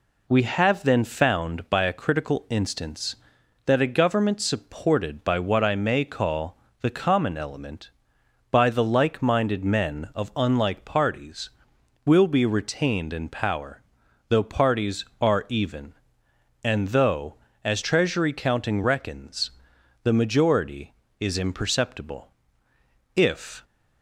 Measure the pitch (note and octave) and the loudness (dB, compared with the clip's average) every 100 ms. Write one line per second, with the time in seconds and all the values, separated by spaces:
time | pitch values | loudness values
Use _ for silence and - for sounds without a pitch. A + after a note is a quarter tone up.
0 | _ _ _ B2+ A#2 - F#3 F#3+ C3+ B2 | _ _ _ 2 2 2 2 2 2 2
1 | A2+ - C#3 F#2 E2+ E2 - G2 F#2 - | 2 0 2 2 -2 -8 -2 0 0 -2
2 | - D3+ - C#3+ - A2 G2 - D#2+ D2+ | -2 -2 0 -4 -2 -2 -2 -4 -10 -8
3 | - - _ _ _ _ - C3 C3 B2 | -10 -10 _ _ _ _ 2 2 2 2
4 | F3 G#3 G#3 G#3 - - _ - E3 C#3+ | 2 2 0 0 -4 -6 _ -4 0 2
5 | E2 D2 - F2+ F2+ A2 G#2+ G2+ G#2+ C3 | 0 -4 -2 0 2 2 2 0 0 0
6 | C#3 - F#2 D#2 D#2+ _ _ _ B2 - | -2 -2 -2 -2 -6 _ _ _ -6 -2
7 | - G3 C3 D#2 D2 C#2 C#2+ D2+ - _ | 0 2 0 -4 -8 -10 -14 -14 -18 _
8 | _ _ _ _ _ B2 B2 A#2 A2+ B2 | _ _ _ _ _ 4 4 2 2 2
9 | D#3 - B2+ A#2 A2 G2+ F#2+ G#2+ E2+ D2 | 0 0 0 2 0 -2 0 0 0 -4
10 | D2+ - G#2 - B2+ B2 G#2+ F#2 - D3+ | -8 -8 -6 -2 0 2 0 -2 -4 0
11 | C#3 C#2+ D2 - - _ _ _ _ _ | 0 -4 -16 -14 -16 _ _ _ _ _
12 | - E3 F#3+ D3 A#2+ G#2+ - - C#3+ G2+ | 4 6 6 4 2 2 -2 -2 -2 0
13 | D#2+ E2 D#2+ - G#2+ D#2+ C#2 - _ _ | -4 -6 -8 -4 -4 -4 -8 -18 _ _
14 | _ _ _ A2+ G#2 - C3+ A2+ G#2 G2 | _ _ _ 0 0 0 2 2 -2 -6
15 | - _ A2+ G2+ - A#2 F#2+ D2+ D2 - | -12 _ 0 0 -2 -4 -2 -6 -16 -20
16 | _ _ _ _ _ _ A#2 G#2+ F#2+ C3 | _ _ _ _ _ _ -2 -2 0 2
17 | B2+ D2 D2 - _ _ G#2+ G#2 - D#3+ | 2 0 -8 -14 _ _ -4 -4 0 0
18 | F3 F3 D#3+ C#3+ C3+ B2 A2+ G#2 G#2+ C3+ | 2 0 -2 -2 -2 -2 0 0 0 -2
19 | - C#2 C2+ - - - - _ _ _ | -6 -14 -14 -10 -10 -10 -20 _ _ _
20 | A#2+ A2+ A#2 B2 E3 C3 D2 C#2+ C#2+ _ | 0 2 2 2 4 2 -2 -10 -16 _
21 | _ _ G#2 F2+ F#2 F2+ G#2 - B2 - | _ _ -4 -2 -4 -4 -4 -2 -2 -6
22 | D2+ C2+ - _ _ _ _ _ _ _ | -12 -12 -14 _ _ _ _ _ _ _
23 | _ - C#3+ D#2 - - _ _ _ _ | _ 0 0 0 -12 -18 _ _ _ _